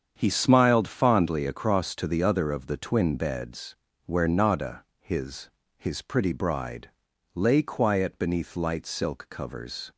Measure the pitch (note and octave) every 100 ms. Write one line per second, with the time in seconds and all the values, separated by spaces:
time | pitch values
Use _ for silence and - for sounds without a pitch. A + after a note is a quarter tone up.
0 | _ _ G#2+ - - B2+ B2 A#2 F#2+ -
1 | B2+ A2 D#2+ D#2+ C#2 - A2+ G2 E2+ -
2 | E2 E2 F#2 F#2 D2+ C#2+ C2+ C#2+ - A#2
3 | F2 C#2 D#2 B1+ A#1+ B1 - - _ _
4 | - E2+ E2+ F2 G#2+ E2+ C2 B1 _ _
5 | - E2 C2+ C2 - _ _ _ F#2 D2
6 | - C3 F#2+ D2+ F2 D2 B1 A#1+ - _
7 | _ _ _ F2 G#2+ D3 D3 - A2 G2+
8 | F#2 _ F2 F2 D#2+ F2 E2 E2 - -
9 | E2 C#2+ - - C2 A#1+ A#1+ - -